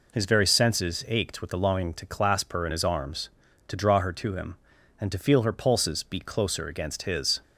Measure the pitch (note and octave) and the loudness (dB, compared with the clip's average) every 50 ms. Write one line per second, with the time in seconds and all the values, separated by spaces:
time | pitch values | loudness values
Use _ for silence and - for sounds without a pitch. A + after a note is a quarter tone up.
0 | _ _ _ A#2 G2+ - A2+ G#2 G2 - - - A#2+ A#2 A2 - F#2+ F2 E2+ - | _ _ _ -4 2 4 4 4 6 4 4 4 4 4 4 0 -2 -2 -4 -6
1 | - - A2+ A#2 F#2 - - - - - - F2+ F#2+ G2 F#2+ F#2 F2+ E2+ E2 - | -6 -2 -2 -2 -2 -2 -6 -12 -8 -6 -4 0 0 2 2 2 -2 -4 -6 -8
2 | - - - - G#2+ G2+ G2 F#2+ - _ - F2 E2+ E2 D#2 F2 G2 F2+ F2 D#2 | -12 -14 -4 0 2 2 2 0 -2 _ -4 -4 -4 -2 -2 -2 0 0 0 -2
3 | C2+ C#2+ D2+ - - - _ _ _ _ _ _ _ - - F#2 G2 G#2 G2+ G2 | -4 -6 -8 -10 -10 -12 _ _ _ _ _ _ _ -10 -6 2 4 4 6 6
4 | F2+ F#2 E2+ - - G#2+ F#2+ F2+ D#2+ E2 E2 _ _ _ _ _ _ _ _ _ | 4 0 -4 -4 -6 -6 -4 -4 -8 -8 -12 _ _ _ _ _ _ _ _ _
5 | A2 F#2+ - F#2 - C#3 C#3+ C3 A2 A2+ F#2+ - - C3+ A#2+ A2 - F2 D2+ - | -6 -4 -4 -2 4 4 4 6 4 2 -2 0 2 2 2 4 2 -2 -2 -6
6 | - _ F#2 F#2+ - - - - G#2 F#2 - - D#2+ D2+ E2 E2 D#2+ D2+ - - | -6 _ -8 -8 -8 -4 -2 0 0 0 -2 -6 -6 -8 -6 -6 -6 -6 -8 -8
7 | - G2 F2+ D2+ C2 - - - - _ _ | -4 -4 -4 -2 0 -2 -2 -2 -6 _ _